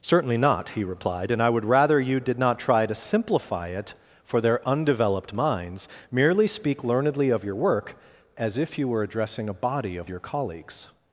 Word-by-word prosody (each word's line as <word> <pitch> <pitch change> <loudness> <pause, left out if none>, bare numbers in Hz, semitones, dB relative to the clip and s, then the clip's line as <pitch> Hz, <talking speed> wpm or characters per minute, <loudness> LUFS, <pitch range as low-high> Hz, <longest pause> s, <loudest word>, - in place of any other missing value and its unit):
"Certainly 165 -9 +3
not," 145 +5 +2
he 110 - -4
replied, 90 +1 -4
"and 115 -1 +1
I 115 - +5
would 115 -2 0
rather 140 +5 +6
you 130 0 +1
did 125 -1 -3
not 120 -2 +2
try 110 -2 +3
to 110 0 -4
simplify 115 - -1
it 95 +4 -8 0.3
for 120 - 0
their 115 +2 +1
undeveloped 130 -9 +1
minds, 90 +2 -2 0.2
merely 165 +12 +4
speak 205 -11 -3
learnedly 135 +3 +1
of 110 -5 +1
your 100 -1 -5
work - - 0 0.4
as 110 0 -3
if 155 +1 -3
you 140 - 0
were 115 -3 0
addressing 110 +1 -4
a 105 - -5
body 115 -3 -3
of 85 +1 -10
your 90 -1 -9
colleagues. 100 - -7
120 Hz, 190 wpm, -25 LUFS, 105-140 Hz, 0.4 s, rather